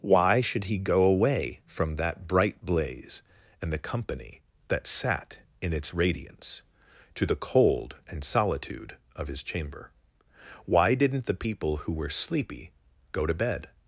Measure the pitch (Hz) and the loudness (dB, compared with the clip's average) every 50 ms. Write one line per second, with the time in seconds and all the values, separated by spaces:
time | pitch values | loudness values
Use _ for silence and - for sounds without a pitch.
0 | - - 95 90 90 92 104 123 123 - - 110 98 98 107 95 95 95 87 95 | 6 6 6 6 6 6 4 4 2 0 -2 -4 -2 -2 -2 -2 0 2 4 6
1 | 92 95 95 92 107 135 139 90 71 60 69 - _ - - - 82 78 78 76 | 6 6 6 4 4 2 2 0 -4 -4 -8 -12 _ -16 -4 -4 -2 -2 -2 -2
2 | 82 85 - - 90 82 92 92 98 104 - - - - 87 82 76 65 64 60 | -2 -4 -4 -6 -6 0 2 2 2 2 -2 -6 -4 0 0 0 0 -2 -6 -12
3 | - - - - _ _ _ - _ _ _ _ - 82 78 76 - - - 120 | -12 -12 -12 -14 _ _ _ -20 _ _ _ _ -6 -4 -4 -4 -6 -6 -6 -6
4 | - - 67 64 58 50 - - _ _ _ _ _ _ - 69 - - - - | -4 -6 -8 -8 -10 -16 -18 -20 _ _ _ _ _ _ -4 0 2 2 2 4
5 | - 127 92 - - _ - - - _ _ _ - 87 80 78 - - - 85 | 2 0 -2 -4 -6 _ -20 -20 -20 _ _ _ -4 -4 -2 -2 -2 -2 0 2
6 | 87 92 87 67 65 - - _ - - - - _ _ _ _ _ _ - - | 0 0 0 -2 -8 -16 -14 _ -6 -6 -6 -6 _ _ _ _ _ _ -20 -20
7 | - _ _ - 104 - 78 - - - - 131 120 82 67 60 55 65 - - | -20 _ _ -4 -2 -2 -2 -4 -4 2 4 6 6 6 2 0 -4 -10 -14 -18
8 | _ - 85 73 76 - - 117 107 98 78 - - - - - - - - _ | _ -12 -8 -2 0 2 2 2 2 2 0 -2 -4 -10 -10 -12 -12 -16 -18 _
9 | _ _ _ - 76 71 67 67 - - - 87 78 71 73 73 - - _ _ | _ _ _ -10 -8 -6 -6 -6 -6 -6 -6 -6 -6 -6 -10 -14 -16 -18 _ _
10 | _ _ _ _ _ _ _ - - - - - - - - 85 87 95 131 127 | _ _ _ _ _ _ _ -20 -20 -20 -20 -16 -2 4 6 6 6 6 4 4
11 | 139 131 135 135 - - 92 - - 113 104 - - 78 76 73 - - 82 78 | 4 2 2 -2 -2 -4 -4 -2 -2 -6 -4 -2 -2 -2 -2 -2 -4 -6 -4 -4
12 | 76 73 - - - - 165 156 120 - - 58 - - _ _ _ _ _ _ | -4 -2 0 0 0 0 0 -2 -2 -4 -10 -14 -16 -20 _ _ _ _ _ _
13 | _ _ - - 76 80 80 82 113 123 90 67 - - _ _ _ | _ _ -4 -2 -2 -2 0 -2 -2 -4 -4 -6 -8 -14 _ _ _